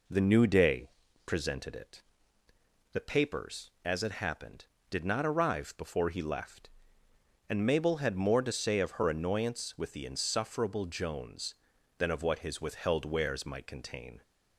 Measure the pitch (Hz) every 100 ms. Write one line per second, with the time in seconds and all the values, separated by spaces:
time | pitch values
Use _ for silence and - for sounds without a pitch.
0 | _ 92 98 113 117 95 82 64 65 _
1 | _ _ - 90 76 67 - - - -
2 | _ _ _ _ _ _ _ _ _ -
3 | - 147 143 69 50 - - _ - 92
4 | 107 - 90 73 58 52 - _ _ 90
5 | 87 113 156 156 165 78 71 - 85 92
6 | 85 85 76 71 - - - - - _
7 | _ _ _ _ _ 107 107 151 165 160
8 | 135 95 98 120 127 - - 104 87 -
9 | 85 78 87 104 120 120 - - 80 78
10 | 65 67 - 113 113 - 110 104 90 -
11 | 85 73 58 50 - - _ _ _ _
12 | 85 80 82 78 82 - 78 - 92 80
13 | 76 80 73 67 69 67 - 67 - 69
14 | 62 55 _ _ _